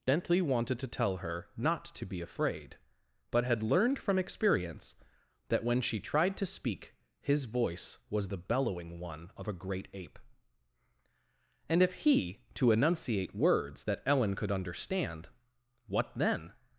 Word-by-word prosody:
Bentley 175 +6 +3
wanted 125 -6 0
to 130 - -3
tell 100 -5 0
her 85 -1 -6
not - - 0
to - - -5
be 90 -2 -6
afraid, 85 - -3 0.5
but 120 0 +3
had 120 -3 +1
learned 235 - +3
from 195 -3 +1
experience 180 - 0 0.5
that - - +1
when 120 +1 +2
she 115 -2 0
tried 170 - +1
to 195 - 0
speak - - -1 0.3
his 140 -1 +2
voice 120 -7 -1
was 105 -2 -1
the 100 -1 -5
bellowing 90 -5 -2
one 85 +1 -9
of - - -9
a - - 0
great 95 +1 -6
ape. 95 -6 -11 1.5
And 165 +3 +4
if 185 0 +5
he 105 - +2
to 125 -5 +5
enunciate 115 - +3
words - - +2
that - - -2
Ellen 125 -9 +3
could 105 0 -3
understand, 90 - -2 0.6
what - - -1
then? - - 0
115 Hz, 150 wpm, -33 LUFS, 95-145 Hz, 1.5 s, if